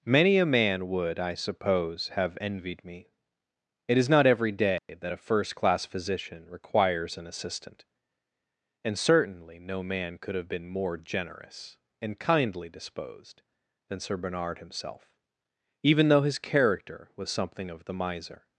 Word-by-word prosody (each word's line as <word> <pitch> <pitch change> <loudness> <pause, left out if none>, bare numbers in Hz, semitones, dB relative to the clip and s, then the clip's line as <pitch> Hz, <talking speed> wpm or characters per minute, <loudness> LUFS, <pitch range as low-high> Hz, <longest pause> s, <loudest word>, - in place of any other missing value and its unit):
Many 165 +11 +7
a 180 - +4
man 105 -9 +3
would, 90 -3 -3
I 90 -1 -3
suppose, 85 -3 -2
have 90 -3 -2
envied 95 -4 -7
me. 90 +1 -16 0.8
It 120 - +3
is 130 -1 +5
not 150 -2 +7
every 115 -4 +5
day 100 -2 -1
that 90 0 -5
a 90 - -6
first 105 -4 -1
class - - +2
physician 90 -2 -7
requires 90 -1 0
an 85 - -12
assistant, 85 - -9 1.0
and 105 -3 -3
certainly 90 - +2
no 95 +2 -7
man 90 -2 -5
could 100 - -8
have 90 -2 -5
been 85 -1 -6
more 95 -2 -4
generous 80 0 -8 0.2
and 105 -2 -7
kindly 115 - +1
disposed 85 - -13 0.5
than 95 -2 -8
Sir 100 0 -4
Bernard 90 -2 -6
himself, - - -11 0.7
even 155 +1 +6
though 145 -1 +7
his 145 -2 0
character - - +1
was - - -6
something 95 -2 -5
of 85 -1 -14
the 95 - -8
miser. 90 -2 -7
95 Hz, 150 wpm, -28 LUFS, 85-110 Hz, 1.0 s, Many